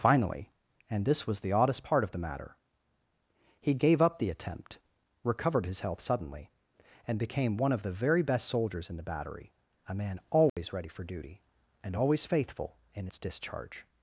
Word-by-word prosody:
Finally, -, -, +4 dB, 0.4 s
and 105 Hz, -2 st, -1 dB
this 150 Hz, +2 st, +4 dB
was 105 Hz, -3 st, -2 dB
the 95 Hz, -, -3 dB
oddest 125 Hz, +5 st, +4 dB
part 145 Hz, -7 st, +3 dB
of 90 Hz, -, -12 dB
the 90 Hz, -, -6 dB
matter, 70 Hz, -6 st, -8 dB, 1.0 s
he 145 Hz, -, +2 dB
gave 155 Hz, +5 st, +5 dB
up 170 Hz, 0 st, +5 dB
the 110 Hz, -, 0 dB
attempt, 80 Hz, -, -8 dB, 0.5 s
recovered 120 Hz, -, +1 dB
his 95 Hz, +1 st, -3 dB
health -, -, -4 dB
suddenly, 75 Hz, +1 st, -3 dB, 0.5 s
and 115 Hz, -3 st, -2 dB
became 120 Hz, -2 st, 0 dB
one 135 Hz, +3 st, +3 dB
of 110 Hz, -5 st, -2 dB
the 100 Hz, -, -3 dB
very 145 Hz, -, +3 dB
best 130 Hz, -6 st, +1 dB
soldiers 105 Hz, -7 st, -2 dB
in 85 Hz, -, -8 dB
the 85 Hz, +1 st, -9 dB
battery, 75 Hz, -3 st, -8 dB, 0.4 s
a 95 Hz, -, -5 dB
man 100 Hz, -2 st, -5 dB
always 150 Hz, -, +4 dB
ready 90 Hz, -4 st, -6 dB
for 95 Hz, -, -11 dB
duty, 85 Hz, -5 st, -11 dB, 0.4 s
and 95 Hz, -3 st, -7 dB
always 150 Hz, +6 st, +3 dB
faithful 150 Hz, -7 st, -2 dB, 0.2 s
in 100 Hz, -2 st, -8 dB
its 95 Hz, -, -7 dB
discharge. -, -, -7 dB
110 Hz, 180 wpm, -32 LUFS, 90-135 Hz, 1.0 s, gave